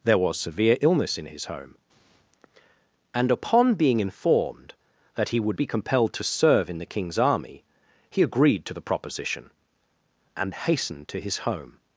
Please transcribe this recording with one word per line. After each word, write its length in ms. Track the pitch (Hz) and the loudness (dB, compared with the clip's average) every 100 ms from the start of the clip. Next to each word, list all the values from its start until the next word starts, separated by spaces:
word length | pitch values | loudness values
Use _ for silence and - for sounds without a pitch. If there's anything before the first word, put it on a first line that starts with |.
There 140 | 113 104 | 4 4
was 220 | 90 82 | 2 -2
severe 380 | 87 80 110 120 | -8 0 2 4
illness 360 | 151 175 98 - | 2 2 -2 -6
in 100 | 76 | -10
his 180 | 73 | -12
home, 300 | - 78 67 - _ _ _ _ _ _ _ _ _ _ _ _ _ | -10 -10 -12 -20 _ _ _ _ _ _ _ _ _ _ _ _ _
and 160 | 120 123 | -2 0
upon 460 | 120 - 233 254 | 0 2 4 4
being 240 | 175 147 117 | 4 4 2
informed 760 | 98 - 170 131 76 60 65 - _ _ _ | 0 -2 2 2 2 -8 -20 -20 _ _ _
that 140 | - 107 | -4 -2
he 100 | 120 | 0
would 200 | 107 95 | -2 -2
be 100 | 143 | -2
compelled 460 | 110 - 131 113 | -2 0 0 0
to 100 | - | -2
serve 460 | - - 160 120 85 | -8 2 4 4 2
in 80 | 85 | -6
the 80 | 87 | -6
king's 320 | 107 90 95 | -6 -4 0
army 460 | 131 110 64 69 _ _ _ _ _ | 0 0 -4 -16 _ _ _ _ _
he 140 | - | 0
agreed 420 | 143 120 151 98 - | 0 4 2 2 -4
to 80 | |
the 60 | 85 | -12
proposition, 680 | - 92 76 - - - - _ _ _ _ _ _ _ _ - | -4 -4 -4 -8 -8 -8 -12 _ _ _ _ _ _ _ _ -6
and 160 | 95 | -6
hastened 560 | - - 165 - 73 76 | -4 -2 0 -2 -10 -8
to 120 | 95 | -8
his 180 | 101 - | -6 -4
home. 400 | - 90 65 60 _ | -4 -4 -8 -20 _